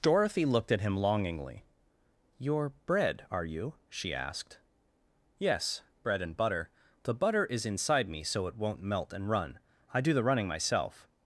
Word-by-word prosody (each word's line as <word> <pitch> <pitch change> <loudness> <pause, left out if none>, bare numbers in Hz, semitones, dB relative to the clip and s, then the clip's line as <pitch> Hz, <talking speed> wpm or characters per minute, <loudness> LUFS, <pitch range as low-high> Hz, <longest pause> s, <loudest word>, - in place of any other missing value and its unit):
Dorothy 195 +1 +5
looked 115 -4 +3
at 110 - +4
him 100 -2 +1
longingly. 95 -8 0 0.8
"You're 150 +2 0 0.2
bread, 195 +4 +2
are 90 -3 -2
you?" 80 0 -6
she - - -4
asked. - - -5 0.8
"Yes; - - +1 0.2
bread 100 -1 0
and 80 -2 -6
butter. 115 0 0 0.3
The 120 - 0
butter 205 - +3
is 120 -2 -2
inside 100 -4 +3
me, 80 -1 -8
so 95 +4 0
it 90 - -8
won't 105 -4 -3
melt 100 +1 -3
and 100 0 -5
run. 110 -2 0 0.3
I 125 - +3
do 160 +4 +4
the 130 -5 +3
running 125 -5 +3
myself." 80 -2 0
105 Hz, 165 wpm, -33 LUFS, 95-130 Hz, 0.8 s, Dorothy